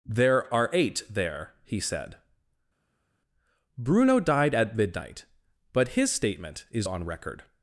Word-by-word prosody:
"There 125 +3 +2
are 120 0 +2
eight - - +1
there," - - -5
he - - -6
said. - - -5 1.6
"Bruno 240 - +5
died 145 -3 +3
at 115 -1 +1
midnight, 105 -6 -4 0.5
but 130 0 +2
his 265 +1 +2
statement 90 - -4
is 110 -4 -3
on 95 -2 -6
record." 85 -1 -10
120 Hz, 125 wpm, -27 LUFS, 105-150 Hz, 1.6 s, Bruno